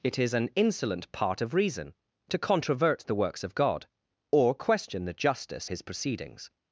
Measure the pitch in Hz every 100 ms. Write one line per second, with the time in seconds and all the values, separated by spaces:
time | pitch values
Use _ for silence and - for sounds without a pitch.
0 | 127 - 123 117 117 - 226 196 117 87
1 | - - 98 92 117 165 202 104 71 -
2 | _ _ _ 180 - 185 - 127 160 139
3 | - 104 92 - 95 - 139 78 - _
4 | _ _ _ 147 123 135 - 220 - 92
5 | 90 85 143 131 - 67 - 90 - 92
6 | 139 113 69 57 - _ _